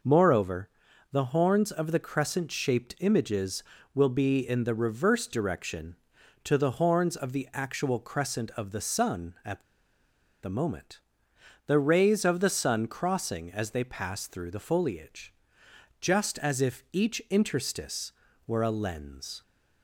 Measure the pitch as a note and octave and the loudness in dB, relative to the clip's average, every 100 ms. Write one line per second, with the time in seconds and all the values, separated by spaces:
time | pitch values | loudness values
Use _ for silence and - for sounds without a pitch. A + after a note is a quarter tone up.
0 | B2 D#3 F#3 A#2+ F#2 F2+ G2 _ _ _ | 6 6 8 6 2 -4 -8 _ _ _
1 | _ C#3 B2+ D#3+ F3 G3+ G#3 - D#3+ D#3+ | _ -2 0 2 4 4 2 -2 -2 -2
2 | - - D3 F#3 D#3+ - - B2 - - | 0 -2 0 -2 -4 -4 0 0 -2 -4
3 | F#3+ G#3 B2 G2+ F#2+ - - - _ C3 | 2 2 2 -2 -2 -6 -12 -20 _ 2
4 | C#3 B2+ C3+ C3+ B2 B2 A#2 A2+ A#2 A2 | 2 4 2 2 0 0 0 0 -2 2
5 | F#3+ A#3 - A#2+ G2 E2+ - E2+ D#2+ F2+ | 2 2 0 -2 -2 -2 -6 -8 -10 -16
6 | _ _ - _ - C#3+ C#3 A#2+ E3+ E3+ | _ _ -20 _ -2 2 2 2 2 4
7 | F3 - C3 C#3 C3 C#3 C3+ - C#3 A#2+ | 2 -2 -6 -6 -6 -8 -8 -4 -2 -2
8 | - C#3+ C3+ - A2+ - G2 G2+ - - | -2 -4 -4 -4 -6 -8 -6 -6 -4 -2
9 | A#3 G2+ E2+ - - G2 _ _ _ _ | -2 -2 -8 -12 -12 -12 _ _ _ _
10 | _ _ _ _ G2 G2+ E3 D#2+ _ - | _ _ _ _ -6 -4 -4 -6 _ -20
11 | _ _ _ _ - - - D3 C#3 F3 | _ _ _ _ -20 -20 2 2 6 6
12 | G3 G#3+ F3+ F3 F#3+ - C#3+ A2 A2+ - | 6 4 2 2 0 2 0 0 -2 -2
13 | F3 F#3+ - F2 E2+ G#2 A2 B2 B2 - | -2 -2 -2 -6 -6 -6 -4 -4 -6 -6
14 | F#2 F#2+ - F#2 F2 G2+ - E3+ E3 E2 | -6 -6 -8 -8 -8 -8 -2 0 0 -4
15 | - - - _ _ _ - - _ _ | -14 -20 -20 _ _ _ -20 -20 _ _
16 | - F#3+ - - D3 B2+ C3 - _ F3 | 2 2 2 -2 -2 2 0 0 _ 0
17 | A3+ - - G3 G#3+ - - - D2 - | 0 -2 0 2 2 -2 -4 -8 -8 -8
18 | - _ _ _ - A2+ A2+ A2 G2+ D#2 | -10 _ _ _ -4 0 0 0 -4 -6
19 | D2 C2+ - - _ _ _ _ | -12 -14 -14 -14 _ _ _ _